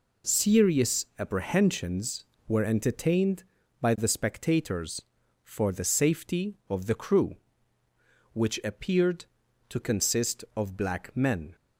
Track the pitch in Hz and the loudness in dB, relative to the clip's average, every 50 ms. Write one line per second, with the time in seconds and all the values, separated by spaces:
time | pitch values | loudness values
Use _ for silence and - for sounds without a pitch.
0 | _ _ _ _ _ - - - - 202 214 226 214 190 156 135 120 - - - | _ _ _ _ _ -2 -2 0 4 6 6 8 6 6 6 2 2 2 0 -4
1 | - _ _ - 101 - 101 92 87 - - 185 208 185 - - - 85 90 92 | -4 _ _ -10 -6 -2 -2 -4 -2 0 2 4 4 4 2 0 -6 -4 -4 -4
2 | 110 - - - - _ _ _ _ - 110 107 107 107 113 107 - 127 - - | -4 -6 -8 -10 -14 _ _ _ _ 0 0 2 2 2 0 0 0 -2 -4 0
3 | - 160 175 180 196 196 190 180 - _ _ _ _ _ _ _ - 117 117 107 | 0 0 2 2 2 0 -2 -4 -10 _ _ _ _ _ _ _ 0 0 2 2
4 | 110 110 - - - 110 - - - 160 165 165 - - 98 85 82 - - - | 0 -2 -2 -2 -2 -4 -4 -4 -2 0 0 0 0 -2 -6 -6 -6 -8 -10 -14
5 | _ _ _ _ _ _ _ _ _ - - - 110 101 92 90 90 - - - | _ _ _ _ _ _ _ _ _ -18 -4 -2 0 0 0 -2 -2 -2 0 2
6 | 147 156 165 - - - 180 175 190 208 202 _ _ _ 98 95 92 107 110 - | 2 2 2 0 -4 -6 -4 -4 -4 -6 -8 _ _ _ -6 -4 -2 -4 -4 -4
7 | - - 202 190 120 82 90 - _ _ _ _ _ _ _ _ _ _ _ _ | -2 2 2 2 2 0 -6 -14 _ _ _ _ _ _ _ _ _ _ _ _
8 | _ _ _ _ _ _ _ 110 113 110 - - - 107 101 _ - - 185 180 | _ _ _ _ _ _ _ -2 -2 -2 -2 -4 -6 -8 -8 _ -4 0 2 2
9 | 175 180 175 170 - _ _ _ _ _ _ _ _ _ - 120 - - 113 98 | 2 2 0 -4 -12 _ _ _ _ _ _ _ _ _ -8 -6 -2 -2 -2 0
10 | - - - 117 117 - - - - _ _ 110 107 98 92 101 101 95 90 87 | 0 0 0 0 0 -2 -4 -8 -12 _ _ -4 -4 -4 -4 -4 -2 -2 -2 -6
11 | - - _ 123 131 135 113 87 78 69 - _ _ _ _ | -8 -8 _ 0 0 0 0 -2 -6 -12 -18 _ _ _ _